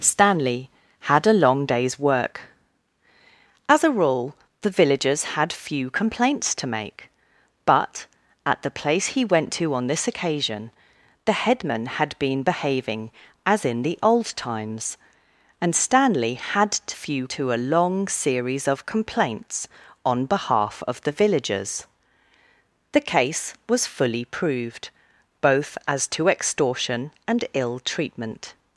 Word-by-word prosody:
Stanley 135 Hz, -11 st, +4 dB, 0.3 s
had 145 Hz, +8 st, +4 dB
a 220 Hz, -, +8 dB
long 140 Hz, -8 st, +5 dB
day's 130 Hz, 0 st, 0 dB
work. 140 Hz, -3 st, +1 dB, 1.3 s
As 300 Hz, +2 st, +7 dB
a 325 Hz, -, +6 dB
rule, 135 Hz, -, +1 dB, 0.3 s
the 210 Hz, -, 0 dB
villagers 140 Hz, -3 st, +3 dB
had 155 Hz, +2 st, +1 dB
few 135 Hz, -4 st, -5 dB
complaints 240 Hz, -, +1 dB
to 140 Hz, -, -5 dB
make 110 Hz, -3 st, -7 dB, 0.5 s
but, -, -, +2 dB, 0.4 s
at -, -, 0 dB
the -, -, -3 dB
place 155 Hz, +7 st, 0 dB
he 265 Hz, -, 0 dB
went 170 Hz, -9 st, +2 dB
to 160 Hz, -5 st, -1 dB
on 125 Hz, 0 st, -2 dB
this 145 Hz, -, -1 dB
occasion, 140 Hz, -, -2 dB, 0.5 s
the -, -, +2 dB
headman 115 Hz, 0 st, 0 dB
had 150 Hz, +3 st, -2 dB
been 135 Hz, -1 st, -1 dB
behaving 130 Hz, -9 st, -2 dB, 0.3 s
as 205 Hz, +3 st, +3 dB
in 120 Hz, -1 st, -1 dB
the 165 Hz, +3 st, -2 dB
old 230 Hz, +1 st, +4 dB
times; 110 Hz, -1 st, -6 dB, 0.6 s
and 170 Hz, -1 st, +1 dB
Stanley 255 Hz, -, +4 dB
had 205 Hz, -, +1 dB
to -, -, -2 dB
few 135 Hz, -4 st, -5 dB
to 130 Hz, -3 st, -2 dB
a 120 Hz, +1 st, -1 dB
long 180 Hz, +7 st, +2 dB
series 130 Hz, -3 st, -1 dB
of 140 Hz, +1 st, -1 dB
complaints 220 Hz, -, -2 dB, 0.4 s
on 130 Hz, 0 st, +1 dB
behalf 110 Hz, -, 0 dB
of 125 Hz, -, -4 dB
the 150 Hz, -, -1 dB
villagers. 210 Hz, +7 st, 0 dB, 1.1 s
The 295 Hz, -, +5 dB
case -, -, 0 dB, 0.2 s
was 245 Hz, +1 st, +3 dB
fully 120 Hz, -2 st, -2 dB
proved, 125 Hz, -5 st, -4 dB, 0.5 s
both 140 Hz, +1 st, +2 dB
as 140 Hz, -3 st, +1 dB
to 160 Hz, +3 st, -1 dB
extortion 125 Hz, -5 st, +1 dB, 0.2 s
and 235 Hz, +1 st, 0 dB
ill 125 Hz, -2 st, -2 dB
treatment. 115 Hz, -2 st, -6 dB
140 Hz, 135 wpm, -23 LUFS, 125-185 Hz, 1.3 s, a